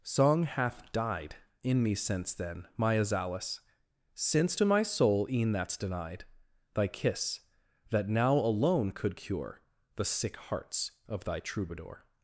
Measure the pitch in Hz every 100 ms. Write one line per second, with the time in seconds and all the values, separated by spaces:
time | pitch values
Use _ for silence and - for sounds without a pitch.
0 | - - 139 160 165 - 123 - - 113
1 | 113 90 76 - _ _ 127 127 113 101
2 | - 95 87 - 87 85 - - 110 110
3 | 107 98 92 90 - - _ _ _ _
4 | _ - - 156 175 - 202 202 220 -
5 | 120 101 104 127 113 101 90 - 98 90
6 | 82 90 - - _ _ _ - 101 -
7 | 127 - - - _ _ _ _ - 107
8 | 101 110 123 143 113 104 147 180 98 -
9 | 104 - - 90 58 - _ _ _ -
10 | 101 - 104 - - 98 - - - _
11 | - 101 - 82 - - 90 82 82 -
12 | _ _